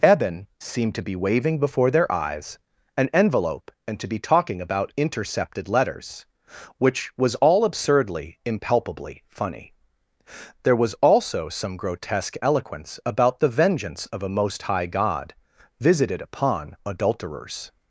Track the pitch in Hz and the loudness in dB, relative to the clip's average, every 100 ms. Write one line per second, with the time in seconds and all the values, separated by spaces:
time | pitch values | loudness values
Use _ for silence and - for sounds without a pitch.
0 | 165 190 104 85 101 _ - - 113 104 | 6 6 2 -4 -12 _ -6 -2 -2 -2
1 | 98 92 98 117 143 156 139 131 127 151 | -6 -2 2 2 2 0 0 2 2 2
2 | 170 90 76 76 - - _ _ _ - | 2 0 -2 -6 -10 -18 _ _ _ -2
3 | 135 170 208 127 85 69 - _ - 107 | 2 4 4 4 0 -4 -10 _ -10 -8
4 | 95 110 - 165 170 92 90 98 98 - | -6 -6 2 2 2 -8 -2 -2 -2 -2
5 | 151 - 101 - 87 - 87 117 131 - | -2 -2 -4 -4 -4 -6 0 0 0 -4
6 | - - - _ _ - - _ 131 131 | -14 -18 -20 _ _ -20 -20 _ 2 2
7 | - - 127 107 147 190 220 - - 143 | -10 0 0 4 4 4 2 -2 2 2
8 | 110 82 76 - 120 110 - 120 - 78 | 2 -6 -8 -8 -6 -6 0 0 0 -10
9 | 69 67 _ - 101 58 - _ _ _ | -12 -14 _ -6 -6 -6 -18 _ _ _
10 | _ _ _ - - _ 131 120 117 - | _ _ _ -20 -20 _ 2 4 2 4
11 | 147 220 - 98 78 - 101 90 98 90 | 4 4 2 -6 -6 -6 -8 -6 -6 -6
12 | - 101 - - 131 147 - 76 80 - | -4 -4 -4 -4 0 0 -2 -14 -12 -8
13 | 123 110 123 - 147 117 185 156 87 90 | -4 2 2 4 0 4 2 2 -4 -10
14 | - 95 95 101 104 - - 95 90 95 | -10 -6 -2 0 0 -2 -4 -2 -2 0
15 | 104 76 69 - _ _ - _ 135 170 | 0 -2 -6 -18 _ _ -20 _ 2 4
16 | 120 90 - - 135 92 76 87 101 98 | 2 -2 -8 -2 0 0 -6 -10 -8 0
17 | 101 113 87 71 62 - - _ _ | 0 0 -6 -10 -12 -14 -14 _ _